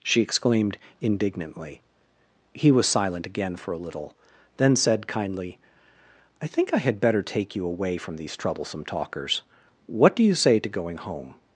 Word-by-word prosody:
she 115 - +4
exclaimed 110 -2 +1 0.2
indignantly. 100 -7 -4 0.7
He 150 - +5
was 125 -3 +5
silent 90 -4 0
again 95 -1 -5
for - - -8
a 80 - -7
little; 80 -3 -10 0.4
then 135 0 +5
said 110 -3 +3
kindly, 95 -4 -6 0.8
"I 155 - -4
think 345 - -1
I - - +4
had 120 -6 0
better 115 -4 +3
take 100 +1 -5
you 95 -4 -3
away 90 +1 -3
from 85 -1 -10
these 80 -2 -9
troublesome 75 - -6
talkers. - - -3 0.4
What 185 - +5
do 235 - +4
you 210 -3 +6
say 130 -9 +5
to 110 - -6
going 85 -3 -6
home?" 65 -4 -11
100 Hz, 165 wpm, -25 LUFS, 90-115 Hz, 0.8 s, you